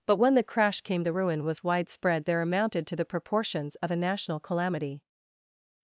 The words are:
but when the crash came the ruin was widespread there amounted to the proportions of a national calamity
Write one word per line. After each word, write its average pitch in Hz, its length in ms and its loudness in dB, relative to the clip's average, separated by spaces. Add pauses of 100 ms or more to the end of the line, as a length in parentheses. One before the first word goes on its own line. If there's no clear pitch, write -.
but 202 120 4
when 254 180 6
the 247 80 6
crash 208 380 0
came 175 220 -2
the 165 100 0
ruin 165 340 0
was 160 200 -4
widespread 175 600 0
there 170 160 2
amounted 175 460 0
to 170 100 -6
the 165 80 -2
proportions 175 720 -4
of 170 140 -6
a 175 60 0
national 175 440 -2
calamity 170 600 -4 (960)